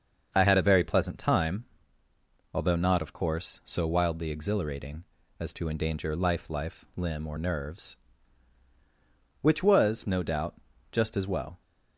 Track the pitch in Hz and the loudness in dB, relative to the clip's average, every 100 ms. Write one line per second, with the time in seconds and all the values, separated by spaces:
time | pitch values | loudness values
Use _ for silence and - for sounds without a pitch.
0 | _ _ _ 95 95 95 87 92 85 98 | _ _ _ 2 4 4 6 4 4 0
1 | 90 - - 120 80 98 - _ _ _ | 0 -4 0 0 0 -4 -10 _ _ _
2 | _ _ _ _ _ 82 82 85 90 90 | _ _ _ _ _ -2 0 2 2 2
3 | 78 - 85 82 - - - - 82 87 | -2 -4 -2 -2 -4 -10 -6 -2 0 2
4 | 87 82 80 78 80 104 76 71 71 78 | 0 0 -4 -4 -2 -2 -2 -6 -8 -12
5 | - _ _ _ 82 - 82 78 80 78 | -14 _ _ _ -8 -4 -4 0 -2 -2
6 | 78 78 90 85 - 76 78 - - - | -4 0 0 0 -4 -6 -6 -10 -14 -6
7 | 87 78 78 78 87 80 71 82 - - | -4 -4 -6 -4 -2 -4 -6 -10 -14 -16
8 | _ _ _ _ _ _ _ _ _ _ | _ _ _ _ _ _ _ _ _ _
9 | _ _ _ _ 151 151 196 190 107 113 | _ _ _ _ 2 4 4 6 4 2
10 | - 92 82 76 80 - _ _ _ - | 0 0 0 -2 -4 -8 _ _ _ 0
11 | 110 104 95 85 - 90 _ _ _ | 0 0 -2 -4 -4 -12 _ _ _